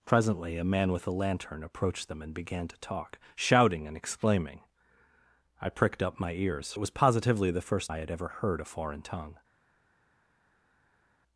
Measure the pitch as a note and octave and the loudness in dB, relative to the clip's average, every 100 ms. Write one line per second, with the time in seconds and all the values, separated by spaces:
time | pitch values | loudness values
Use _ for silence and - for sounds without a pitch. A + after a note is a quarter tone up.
0 | - A#2+ A2 F2+ E2+ E2+ F2+ F#2+ F#2+ F2+ | 6 4 4 0 -4 -2 0 2 2 0
1 | - F#2 G2 F#2 - D#2 D#2+ - F#2+ - | -2 -2 0 -2 -4 -10 -12 -2 -2 -2
2 | - D#2 D#2 D#2+ E2+ F2+ E2+ - - F#2 | -10 -10 -8 -10 -6 -6 -6 -10 -8 -8
3 | D2+ - - - - B2 A#2 E2 D2+ D#2 | -8 -16 -18 -6 4 6 6 2 -6 -10
4 | - - A2 G2+ D2+ - _ _ _ _ | -10 0 2 2 0 -8 _ _ _ _
5 | _ _ _ _ _ _ G2 - A2 - | _ _ _ _ _ _ -8 2 2 2
6 | F#2 - F2 F2 F#2+ D2 C#2+ G#2 G#2 - | -4 -2 -6 0 -2 -2 -6 -6 -6 4
7 | C#3 A#2 A#2+ A2 F#2+ F2 - G2 - D#2+ | 4 6 2 4 2 2 0 -2 -2 -6
8 | D#2+ E2+ E2+ - G#2+ D#2+ D#2 E2 D#2 D2+ | -6 -6 -6 -4 -2 -2 -4 -6 -6 -6
9 | - F#2 D2+ D#2+ _ _ _ _ _ _ | -8 -8 -8 -14 _ _ _ _ _ _
10 | _ _ _ _ _ _ _ _ _ _ | _ _ _ _ _ _ _ _ _ _
11 | _ _ _ | _ _ _